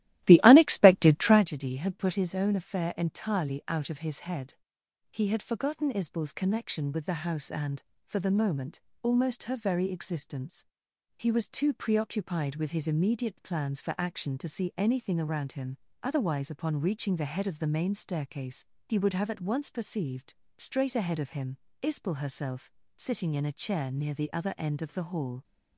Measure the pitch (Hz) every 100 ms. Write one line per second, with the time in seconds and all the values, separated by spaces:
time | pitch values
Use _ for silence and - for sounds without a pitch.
0 | _ _ - 175 226 277 311 - 196 185
1 | 160 151 - 214 185 139 135 131 180 185
2 | 190 202 180 185 202 202 - 190 170 -
3 | 170 - - 202 143 135 - 165 143 147
4 | 160 147 180 160 135 _ _ _ _ _
5 | _ - 208 214 - 226 277 311 294 208
6 | 170 170 151 - 190 220 - - 143 151
7 | 156 160 170 156 - 160 143 139 _ _
8 | _ 196 190 202 220 139 135 - _ -
9 | 240 240 254 240 - 254 202 180 190 180
10 | - 165 - 135 139 - - _ _ _
11 | _ _ 233 226 - - 294 - - 214
12 | 220 220 - 170 143 147 156 165 147 151
13 | 190 226 233 - - 165 143 139 - 151
14 | 175 - 147 135 160 - 180 - 214 254
15 | - 170 156 156 139 135 131 135 - _
16 | 247 294 190 143 139 143 160 147 165 214
17 | 202 170 143 156 202 151 151 156 185 202
18 | - 170 143 143 131 - - - - 214
19 | 196 185 208 208 180 262 285 - 214 226
20 | 143 127 - - - - - 269 269 247
21 | 175 160 143 143 131 135 _ _ 302 294
22 | 196 143 143 - 139 127 - - - -
23 | - 240 170 147 147 - - 185 131 135
24 | 147 143 147 170 185 - 156 147 156 -
25 | 165 180 131 123 - _ _